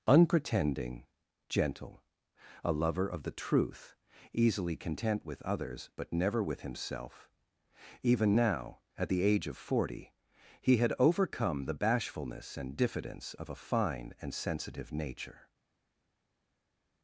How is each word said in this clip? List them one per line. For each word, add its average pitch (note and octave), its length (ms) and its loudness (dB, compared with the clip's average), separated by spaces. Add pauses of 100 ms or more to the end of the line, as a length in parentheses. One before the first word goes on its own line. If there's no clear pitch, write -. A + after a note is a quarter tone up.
Unpretending, D#2 960 4 (420)
gentle, D2 540 -2 (640)
a E2+ 80 0
lover D#2+ 360 0
of D#2 160 -6
the - 80 -6
truth, - 640 -2 (380)
easily G2 420 2
content G#2 480 -2
with C#2+ 200 -8
others, D2 520 -4
but - 160 -8
never G2 300 0
with D#2 200 -4
himself, B1 680 -10 (720)
even G#2+ 360 4
now, E2 440 0 (180)
at F#2 140 -2
the F2+ 140 2
age G#2 240 2
of C#2 100 -6
forty, C#2 560 -4 (480)
he B2+ 160 6
had A#2 220 2
overcome A#2+ 680 2
the D2+ 100 -4
bashfulness D2+ 840 -2
and C2+ 200 -8
diffidence B1+ 580 -4
of - 140 -10
a C#2+ 60 -8
fine C#2+ 680 -4
and C#2+ 120 -6
sensitive C#2+ 580 -6
nature. - 580 -8 (1600)